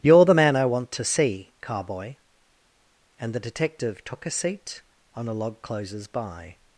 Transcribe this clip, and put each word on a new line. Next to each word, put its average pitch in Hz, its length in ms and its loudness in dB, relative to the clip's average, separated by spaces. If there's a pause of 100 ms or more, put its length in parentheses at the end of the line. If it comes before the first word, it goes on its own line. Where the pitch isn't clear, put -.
"You're 170 220 10
the 185 80 6
man 156 240 6
I 135 100 2
want 123 280 -2
to 123 120 -8
see, 104 560 -2
Carboy," 101 560 -10 (1000)
and 113 140 -6
the 117 80 -6
detective 117 640 -6
took - 220 -14
a 165 40 -8
seat - 520 -8 (340)
on 117 100 -8
a 113 60 -6
log 110 280 -8
closes 104 460 -10
by. 85 520 -10 (180)